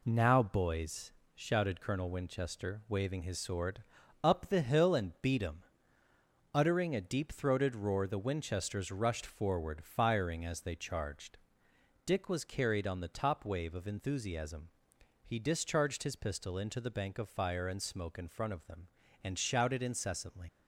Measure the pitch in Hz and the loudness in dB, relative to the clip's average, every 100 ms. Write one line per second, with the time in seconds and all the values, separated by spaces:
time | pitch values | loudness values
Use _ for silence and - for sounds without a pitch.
0 | 120 117 117 131 101 101 87 80 80 - | 2 6 8 8 6 2 2 0 -4 -8
1 | - - _ - - 113 98 90 - 98 | -12 -20 _ -16 0 2 2 0 -2 -2
2 | 90 90 90 - 87 - 95 104 107 101 | -2 -4 -6 -4 -4 -4 -6 -6 -2 0
3 | 98 92 90 87 - 87 87 - - - | 0 -2 -4 -6 -2 -2 -2 -4 -16 -20
4 | - - 156 180 - 190 120 147 180 156 | -20 0 2 2 2 2 4 6 6 4
5 | 92 - 127 131 90 78 - _ _ _ | 0 -2 0 2 0 -4 -18 _ _ _
6 | _ _ _ _ _ 147 151 175 175 120 | _ _ _ _ _ 2 4 4 2 -2
7 | 92 131 156 - 143 131 139 117 101 98 | 0 -2 -2 -2 2 4 2 2 0 2
8 | 98 101 113 151 - 101 - 104 92 95 | 2 -2 -2 -2 0 -2 0 -4 -4 0
9 | 117 117 - - 101 90 78 78 - - | 0 0 -8 -2 0 0 -2 -8 -6 2
10 | 113 110 90 82 85 82 - 82 - 85 | 4 4 2 -2 -4 -4 -6 -6 -4 -4
11 | 73 73 - - _ _ _ _ _ _ | -4 -8 -16 -20 _ _ _ _ _ _
12 | - 196 - 170 - - 120 104 98 92 | -2 -2 0 -6 -4 0 2 4 0 -2
13 | 87 - 143 151 104 90 82 87 92 104 | -4 -2 0 0 -2 -2 -2 -6 -6 -4
14 | 131 143 107 80 78 80 80 _ _ _ | -2 -2 -2 -4 -4 -8 -14 _ _ _
15 | - _ - 117 110 165 - 160 147 - | -20 _ -6 -2 0 -2 0 2 2 0
16 | - - 107 - 95 92 104 127 120 104 | -6 -4 -6 -4 -6 -4 -4 -4 -4 -4
17 | 98 98 104 - 90 90 90 98 - 95 | -4 -6 -6 -2 -2 0 -2 -4 -6 -6
18 | 85 - 85 - 110 92 - 85 85 _ | -8 -8 -10 -6 -4 -6 -10 -16 -16 _
19 | _ - 95 92 - 127 123 131 123 120 | _ -10 -6 -2 0 2 2 0 -2 -2
20 | 98 90 95 95 87 _ | -4 -4 -8 -12 -14 _